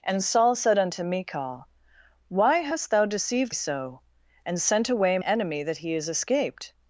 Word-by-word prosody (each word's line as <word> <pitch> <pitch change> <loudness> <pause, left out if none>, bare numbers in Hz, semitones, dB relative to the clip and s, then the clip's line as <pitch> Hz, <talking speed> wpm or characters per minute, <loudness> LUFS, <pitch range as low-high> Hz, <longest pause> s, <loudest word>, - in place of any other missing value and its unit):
And 190 0 -1
Saul 235 +4 +4
said 225 -4 +3
unto 180 -2 -1
Michal, 155 -8 -6 0.6
"Why 210 - +4
hast 325 0 -4
thou 210 -1 +4
deceived 230 +5 -1
so, 130 -3 -5 0.4
and 175 0 -3
sent 220 +5 +3
away 190 -6 +2
enemy, 185 -6 -1
that 160 +1 -4
he 165 0 -5
is 160 0 -3
escaped?" 255 - -2
190 Hz, 155 wpm, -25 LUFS, 165-230 Hz, 0.6 s, Saul